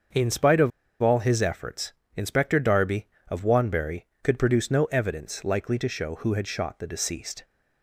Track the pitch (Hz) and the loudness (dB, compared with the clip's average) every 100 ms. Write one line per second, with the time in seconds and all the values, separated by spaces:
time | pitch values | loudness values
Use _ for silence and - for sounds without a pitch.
0 | _ 131 120 - 143 160 135 _ _ _ | _ -2 0 2 4 4 2 _ _ _
1 | 117 120 123 117 95 - 62 - - _ | 2 4 2 2 0 -4 -12 -10 -12 _
2 | _ - 104 135 139 156 120 101 95 101 | _ -10 -4 -2 0 0 4 4 2 -2
3 | - _ _ 92 104 120 120 87 76 85 | -6 _ _ -4 2 2 2 -2 -2 -8
4 | _ _ - 127 123 120 - 135 151 131 | _ _ -2 2 4 2 2 0 0 -2
5 | 104 78 71 - 98 101 - 120 131 - | -2 -6 -12 -8 -2 -2 -2 -4 -2 -4
6 | 78 80 113 104 101 - 85 - 85 80 | -8 -4 -2 -2 -4 -6 -6 -6 -10 -6
7 | - 78 - - - _ _ _ | -6 -6 -10 -14 -18 _ _ _